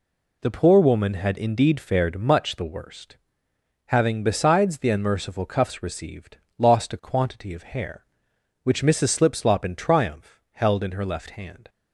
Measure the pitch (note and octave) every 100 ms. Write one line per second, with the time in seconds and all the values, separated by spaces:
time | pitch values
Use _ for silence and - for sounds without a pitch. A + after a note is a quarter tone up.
0 | _ _ _ _ B2 - E3 G3 D3 A#2
1 | G2+ F#2 G2 F#2+ A2 A2 D3 D3 - F#2+
2 | E2+ F2+ A#2+ D3+ - - E2+ E2+ - -
3 | - - _ _ _ _ _ _ _ B2
4 | A2+ A2 G#2+ - D#3 F3 G3+ D3+ B2 G#2
5 | G#2 G2 - F#2+ F2+ - B2+ - F2 -
6 | D#2+ D#2+ _ - _ - A#2+ A#2+ - A2
7 | - C3 C3 - G2+ E2 - C3 F2 -
8 | _ _ _ _ _ _ B2+ - C#3 D#3
9 | C#3 - D#3+ - A#2 G2 F#2 F2+ - E3
10 | G2 D2+ _ _ _ - A2 G2+ F#2+ F#2
11 | G2 E2+ - - F#2 - - _ _